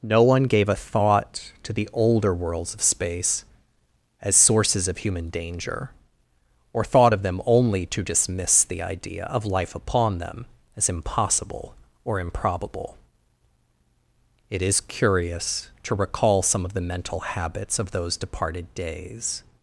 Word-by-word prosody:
No 110 0 +5
one 130 +2 +5
gave 110 -6 +3
a 100 - +2
thought 105 0 0
to - - -8
the 105 0 -4
older 110 -3 +2
worlds 85 -1 -5
of - - -16
space 85 -4 +1 0.7
as 100 -1 +1
sources 105 -4 +7
of 90 - -5
human 85 -6 -5
danger, 85 +1 -8 0.8
or - - -1
thought 120 -4 +6
of 105 -2 0
them 95 -1 -4
only 115 -6 +3
to - - -4
dismiss 90 -1 +4
the - - -7
idea - - -9
of 125 -3 -4
life 95 -4 -3
upon 110 -7 -1
them 115 +8 -11 0.3
as 105 - +3
impossible 85 -3 -2 0.3
or 95 - -3
improbable. 85 -2 -6 1.5
It 95 - -5
is 100 +1 +3
curious 85 -12 -1
to - - -3
recall 100 -4 +1
some 95 -1 +2
of 90 - -10
the 95 - -3
mental 90 0 -7
habits - - -4
of - - -5
those 85 0 -3
departed 85 +1 -8
days. 90 +6 -7
95 Hz, 145 wpm, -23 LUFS, 85-110 Hz, 1.5 s, sources